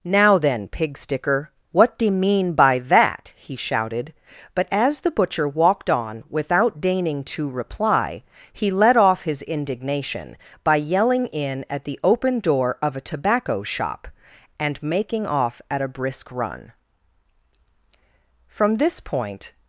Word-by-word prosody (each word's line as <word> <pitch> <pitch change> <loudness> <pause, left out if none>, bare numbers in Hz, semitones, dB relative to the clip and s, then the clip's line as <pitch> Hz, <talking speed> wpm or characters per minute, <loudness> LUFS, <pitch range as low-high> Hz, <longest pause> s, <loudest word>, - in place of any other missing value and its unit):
"Now 200 +2 +6
then, 130 - 0
pig 150 - -4
sticker, 140 +1 -2 0.2
what 220 +7 +5
d'ye 225 -3 +2
mean 190 -2 +1
by 135 -3 +6
that?" 125 0 +3
he 135 - -12
shouted, 115 +8 -3 0.4
but 180 0 0
as 255 +9 +2
the 350 - 0
butcher 180 - 0
walked 165 +7 +2
on 110 -1 -2
without 165 +5 +1
deigning 180 -6 -1
to 150 -3 -3
reply, 135 - -2 0.3
he 205 -3 -1
let 215 +6 +5
off 190 -4 +5
his 150 -4 -3
indignation 140 -2 -5 0.3
by 155 -1 +4
yelling 220 +11 +1
in 135 -5 -5
at 140 -1 -6
the 140 -2 -8
open 250 +1 +2
door 135 - +1
of 150 -2 -1
a 135 - -8
tobacco 185 - -1
shop - - -4 0.5
and 150 -1 -3
making 205 +7 -2
off 125 -7 -1
at 140 -1 -2
a 135 - -2
brisk 130 0 -6
run. 120 -3 -7 1.8
From 210 - +1
this 315 +8 +2
point 105 -8 -6
150 Hz, 145 wpm, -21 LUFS, 135-200 Hz, 1.8 s, Now